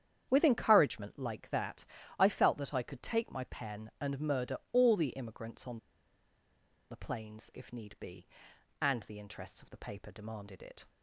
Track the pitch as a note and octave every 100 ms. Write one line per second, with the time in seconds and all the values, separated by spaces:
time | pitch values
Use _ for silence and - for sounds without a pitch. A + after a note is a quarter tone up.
0 | _ _ _ C4+ D4 A#3 - G#3 C#3+ -
1 | G#2 - B2+ A2 - C3 G#2 - - -
2 | - - G3+ - F3+ - C#3+ C3+ - C3
3 | - A3+ A3+ C3 C3 - A2 G#2 A2 _
4 | C#3+ C3+ D3+ C3+ B2 C3+ _ B3 B3 G3+
5 | D3 C3+ A#2 - A2+ A2 - A#2 _ _
6 | _ _ _ _ _ _ _ _ _ -
7 | - A#2 G#2+ G#2+ - - - A#2+ G#2+ -
8 | G2+ F#2 _ - - - _ _ C#3+ B2
9 | - G#2 G2+ - F#2+ - - - - G2+
10 | - - G#2+ A2 G2+ F#2+ G1+ - - _